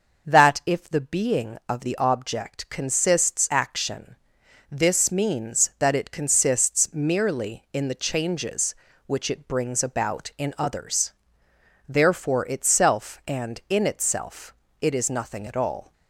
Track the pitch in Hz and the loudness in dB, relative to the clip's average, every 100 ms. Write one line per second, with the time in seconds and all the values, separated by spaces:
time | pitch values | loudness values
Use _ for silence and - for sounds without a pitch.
0 | _ _ 151 151 147 - - 175 - 151 | _ _ 6 8 8 6 -2 -2 -2 -4
1 | 135 175 226 180 113 117 - 120 123 - | -2 -4 -2 -2 -4 -12 -6 -6 -4 0
2 | 131 123 - 113 110 - - - 135 - | 2 0 -2 -6 -8 -14 -12 -8 -4 0
3 | 185 175 - - - 139 127 - - 104 | 4 4 2 0 0 0 0 -6 -6 -8
4 | - - _ _ _ - _ 139 165 180 | -16 -20 _ _ _ -20 _ 0 2 2
5 | - 185 220 135 113 120 - _ 139 139 | 0 0 0 -2 -4 0 -2 _ 2 2
6 | - - 147 - 143 127 - - - 156 | -2 -6 0 2 2 2 0 0 -2 0
7 | 147 180 214 135 107 117 _ 143 139 127 | 0 0 0 -2 -6 -10 _ -4 -4 -4
8 | - 160 165 175 117 - - - _ _ | -2 -2 -2 -4 -6 -4 -4 -6 _ _
9 | - 135 - 139 - 131 123 123 127 117 | -4 -4 -2 -6 -2 -2 -2 -2 -2 -2
10 | 107 - - - 143 - 147 95 - - | -2 -4 -10 -6 -6 -4 -4 -4 -6 -4
11 | - _ _ _ _ _ _ _ - 139 | -4 _ _ _ _ _ _ _ -4 4
12 | 160 180 - 127 - 135 - - 175 107 | 4 2 0 0 0 -4 0 4 4 4
13 | - - - 135 117 113 _ 196 185 - | -4 -16 -8 -6 -6 -10 _ 0 0 0
14 | - - - - - _ _ _ 156 135 | -4 -4 -6 -14 -20 _ _ _ -2 0
15 | - 127 117 107 104 123 110 62 - _ | -2 -4 -6 -12 -8 -4 -4 -4 -14 _